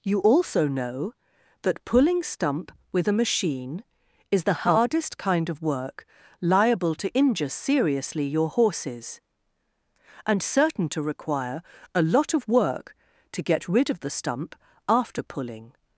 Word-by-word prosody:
You 200 -1 +1
also 220 - +4
know 135 - -4 0.5
that - - -2
pulling 330 +9 +4
stump 150 - -3 0.2
with 180 0 0
a 205 - +4
machine 175 - -1 0.5
is 195 -4 +2
the 180 -7 0
hardest 310 +8 +2
kind 175 -4 0
of 160 -3 -6
work 135 -4 -4 0.4
liable 185 -1 +3
to 195 - -4
injure 245 - +2
seriously 150 - 0
your 160 +3 0
horses, 150 - -1 1.0
and 215 -3 +2
certain 270 - +2
to 155 - -3
require 145 -1 -4 0.3
a 175 - +4
lot 260 - +3
of 295 -7 0
work 245 +3 +1 0.4
to - - -5
get - - 0
rid 235 +10 +3
of - - -4
the 140 -2 -7
stump 140 +4 -5 0.3
after 230 +2 +1
pulling. 120 -3 -10
175 Hz, 140 wpm, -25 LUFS, 145-230 Hz, 1.0 s, also